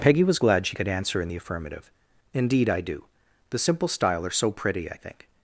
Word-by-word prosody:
Peggy 145 +5 +7
was 185 -2 +3
glad 105 - +4
she 90 - -2
could - - -3
answer 95 -1 -1
in 85 - -6
the 85 - -7
affirmative. 85 -4 -10 0.4
"Indeed, 125 -2 +2
I 90 - +1
do. 90 - -8 0.5
The 125 - -2
simple 170 +7 +2
style 90 - 0
are 90 - -5
so 110 -2 +2
pretty, 95 -5 -4
I - - -10
think." - - -17
100 Hz, 220 wpm, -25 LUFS, 90-130 Hz, 0.5 s, Peggy